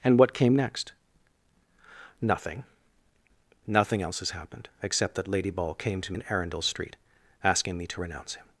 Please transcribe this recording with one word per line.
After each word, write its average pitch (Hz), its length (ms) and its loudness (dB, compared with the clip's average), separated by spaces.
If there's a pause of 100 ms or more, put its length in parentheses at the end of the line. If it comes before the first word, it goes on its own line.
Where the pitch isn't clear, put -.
"And 123 140 6
what 127 160 8
came 127 220 4
next?" - 380 -4 (1300)
"Nothing. 104 420 -2 (1040)
Nothing 107 340 2
else 85 180 -6
has 92 120 -6
happened, 85 380 -14 (120)
except - 340 -2
that 95 120 -4
Lady 95 220 -2
Ball 87 240 -4
came 95 280 -4
to 92 120 -8
in 92 160 -6
Arundel 87 340 -2
Street, - 340 -6 (460)
asking 92 340 2
me 87 100 -6
to - 140 -10
renounce 85 360 -10
him." - 120 -18 (140)